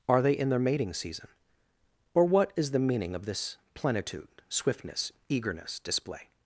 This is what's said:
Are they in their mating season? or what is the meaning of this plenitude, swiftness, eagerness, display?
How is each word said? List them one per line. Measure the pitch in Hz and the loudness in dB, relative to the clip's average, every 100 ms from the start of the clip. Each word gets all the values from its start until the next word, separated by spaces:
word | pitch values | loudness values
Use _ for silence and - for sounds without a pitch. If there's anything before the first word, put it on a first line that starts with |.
| - | 4
Are | 127 | 4
they | 135 | 4
in | 143 135 | 2 2
their | 127 | 2
mating | 127 147 101 | 2 0 -2
season? | 82 87 - - _ _ _ _ _ _ _ _ | -6 -10 -12 -16 _ _ _ _ _ _ _ _
or | 170 | 4
what | 175 190 196 | 6 6 4
is | - 143 | 0 0
the | 135 | 2
meaning | 131 123 87 | 2 0 -2
of | 90 | -4
this | 104 98 - - _ | -6 -6 -8 -12 _
plenitude, | - 147 110 - 78 - - _ | -4 -2 -2 -4 -10 -12 -20 _
swiftness, | - - - - - - _ _ | -2 0 -2 -8 -8 -8 _ _
eagerness, | 135 107 82 - - | -2 -2 -6 -10 -12
display? | - 87 - 80 - _ | -4 -6 -4 -14 -14 _